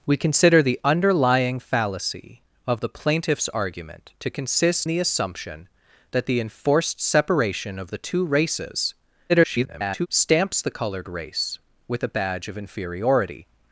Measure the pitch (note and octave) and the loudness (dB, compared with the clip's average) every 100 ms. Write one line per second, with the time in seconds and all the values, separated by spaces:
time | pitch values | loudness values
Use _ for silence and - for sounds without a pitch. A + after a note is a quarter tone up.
0 | - C#3+ D#3+ - F3 E3 C3+ - C#3 E3 | 0 0 2 4 6 8 4 0 0 2
1 | G3 F#3 B2+ B2+ B2 B2+ - A#2+ G#2+ F#2+ | 2 4 4 4 2 -4 -2 0 0 -2
2 | - - - - _ _ - A#2 A#2+ - | -6 -8 -16 -20 _ _ -4 -4 -4 -2
3 | D3+ D#3+ E3 D3 - A2+ G2 F2 D#2+ E2 | 0 0 0 -2 -2 -2 -4 -6 -12 -16
4 | - _ A#2+ - C3 - E3+ E3+ E3 E3 | -20 _ -8 -6 -4 2 2 2 -2 -2
5 | F3 - G2 F2+ - D#2 F2 _ _ _ | -2 -2 -4 -4 -10 -12 -16 _ _ _
6 | _ B2+ - A#2+ A2 - - D3+ - - | _ -4 0 -2 -2 -2 2 2 2 -4
7 | - D3+ - E3 A2 F#2 G#2+ F#2+ F#2+ G#2 | 2 2 2 0 0 -4 -8 -8 -8 -10
8 | - F3 F3+ C#3+ D#3+ - - - - - | -4 -2 2 0 0 -4 -6 -4 -6 -8
9 | _ _ _ E3+ E3 A#2+ C3 - G2+ F#2+ | _ _ _ 4 4 2 -4 -4 -6 -4
10 | F3 - - D#3+ F#3+ - - - A2 F#2+ | -2 0 2 2 2 -2 -4 -4 -4 -4
11 | F2+ F2 D2+ - - - _ _ - A#2+ | -6 -8 -8 -8 -8 -10 _ _ -6 -4
12 | A#2+ A2 F#2+ F#2 G2 G2 G2 - F2+ F2 | -2 -2 -2 -4 -6 -10 -10 -8 -6 -2
13 | A#2 C3+ F2+ C#2 - _ _ | 2 2 2 -8 -18 _ _